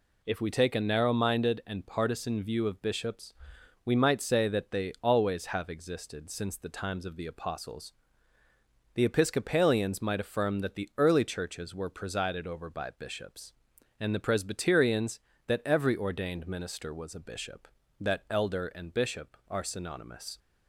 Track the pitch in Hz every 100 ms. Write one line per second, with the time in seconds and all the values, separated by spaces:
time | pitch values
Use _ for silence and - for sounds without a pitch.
0 | _ _ - 110 110 - 127 110 107 110
1 | 120 120 117 117 120 113 - 101 - -
2 | 113 117 123 113 101 113 110 92 110 -
3 | - - - _ - - - _ - 120
4 | 139 143 - 120 110 101 - 98 92 -
5 | 120 120 104 90 - 92 87 82 87 85
6 | - 76 78 - 98 - 85 - 98 92
7 | 90 82 82 - 92 82 - 60 - _
8 | _ _ _ _ _ _ _ _ _ -
9 | 123 - 160 135 - 156 175 117 98 95
10 | 107 101 101 - 101 101 95 - 98 -
11 | 147 160 117 - 87 - 87 92 92 -
12 | 95 98 92 90 87 82 82 78 65 _
13 | 65 - 50 - - _ _ _ _ _
14 | 107 107 - 113 95 107 - 180 123 110
15 | 113 - _ _ - 120 139 156 139 117
16 | 98 87 90 90 80 90 87 - 78 78
17 | 80 85 - - - - - _ _ _
18 | 101 95 _ 107 104 92 90 87 85 117
19 | 123 - 76 _ _ 98 - 95 87 67
20 | 58 60 - - _ _